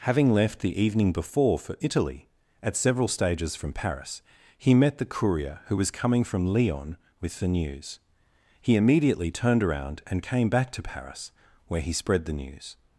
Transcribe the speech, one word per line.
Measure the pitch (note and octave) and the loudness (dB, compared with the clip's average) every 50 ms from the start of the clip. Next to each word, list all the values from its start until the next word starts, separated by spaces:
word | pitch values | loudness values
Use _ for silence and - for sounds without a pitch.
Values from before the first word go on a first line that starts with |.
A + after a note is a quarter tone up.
| - | 0
Having | B2+ A#2+ D3 C#3+ C3 A2 | 2 2 4 6 6 6
left | G#2 G#2+ G#2+ - - | 6 4 2 0 -2
the | - F#2+ - F#2+ | -4 -2 0 2
evening | G#2+ A2 G#2 A2+ G#2 F#2+ E2 | 0 2 4 4 2 2 2
before | E2+ E2+ - - D3 C#3 A#2+ F2+ C#2 | 0 -4 -2 0 2 2 2 2 0
for | - - - _ | -2 -10 -8 _
Italy, | - D3 - C#3+ F#2 C#2 B1+ - _ _ _ _ _ _ _ _ - | -4 0 0 0 0 0 -4 -10 _ _ _ _ _ _ _ _ -8
at | A2 - | -6 -4
several | - - B2+ B2+ B2+ B2 | 0 0 2 2 2 0
stages | G#2+ - - G#2 F2+ F2 E2 E2+ D#2+ - | -2 0 0 0 0 2 0 -2 -6 -6
from | - - D2 | -6 -8 -8
Paris, | - - - F#2+ C#2+ C2+ C#2 - - - _ _ _ _ _ - _ | -6 -4 -4 -4 -6 -6 -10 -14 -16 -16 _ _ _ _ _ -20 _
he | _ - C3 B2+ | _ 4 6 6
met | B2 C#3 C#3+ C#3 | 6 6 4 2
the | - B2 | -2 -8
courier | - - - A#2+ G#2 F2 D#2 C#2+ C#2 D2+ - - | -6 -4 -2 0 0 0 0 -2 -6 -8 -14 -6
who | - G#2 | -4 -2
was | F#2+ G2 - | -2 -2 -2
coming | - - - B2 B2 A#2+ A#2 | -4 -4 -2 0 2 2 0
from | - - F#2+ F2+ | 0 -2 -2 0
Lyon | F#2 G2 A#2 B2 G2+ D2+ C#2 C#2 D2+ E2 _ _ _ _ _ | 0 2 2 0 0 -2 -4 -8 -12 -14 _ _ _ _ _
with | F2 E2+ - - | -8 -8 -6 -4
the | G2+ F2+ | -2 0
news. | F2+ F2 D#2+ C#2+ C#2 D2 - - - _ _ _ _ _ _ _ _ _ _ _ _ _ | 0 0 -2 -4 -6 -12 -14 -16 -18 _ _ _ _ _ _ _ _ _ _ _ _ _
He | - - A#2 | 0 2 4
immediately | G#2 G#2 A#2+ C#3+ E3 D3 C#3 G#2+ - F2 E2 | 4 6 6 4 4 4 2 0 0 -4 -6
turned | - - - A#2+ A#2+ A#2 | -4 -2 0 2 2 2
around | G#2 F2 D2+ C#2 C2+ C#2 D#2 - _ | 2 0 -2 -2 -4 -8 -10 -12 _
and | - F#2+ F2+ | -6 -6 -6
came | - - B2+ B2+ A#2+ G#2+ | -4 -2 -2 0 0 2
back | B2 B2 C3 B2 | 2 0 -2 -2
to | - - | -8 -12
Paris | - - - C2+ C2 C#2 C#2 - - - _ _ _ _ _ _ _ _ | -12 -10 -12 -12 -14 -14 -16 -16 -18 -18 _ _ _ _ _ _ _ _
where | E2+ E2 | -6 -4
he | D#2 E2+ | -4 -4
spread | D#2 - - - G2 F2+ D#2+ | -6 -6 -2 0 0 0 0
the | E2 | -4
news. | D#2 C#2+ C2+ C2+ C2+ - - - - _ _ _ _ | -8 -8 -8 -12 -14 -16 -18 -20 -20 _ _ _ _